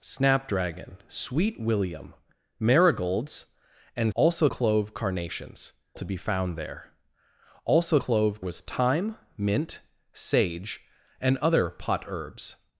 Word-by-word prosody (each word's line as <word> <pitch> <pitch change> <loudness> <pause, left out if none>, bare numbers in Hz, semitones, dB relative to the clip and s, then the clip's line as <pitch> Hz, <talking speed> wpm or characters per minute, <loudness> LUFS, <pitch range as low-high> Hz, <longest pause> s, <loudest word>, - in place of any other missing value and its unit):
Snapdragon, 135 - 0
sweet 170 - +1
william, 100 - -2 0.4
marigolds, 125 - +3 0.4
and 115 -2 +1
also 165 -1 +5
clove 110 -4 0
carnations, 90 -6 -4 0.2
to - - -6
be 100 - -4
found 95 -2 -2
there: 80 - -9 0.7
also 165 -1 +5
clove 110 -6 +1
was 90 -3 -5
thyme, 160 - 0 0.2
mint, 105 +9 -1 0.3
sage, 90 +4 0 0.3
and 130 0 +2
other 160 - +3
pot 90 - -3
herbs. - - -5
110 Hz, 105 wpm, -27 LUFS, 95-135 Hz, 0.7 s, also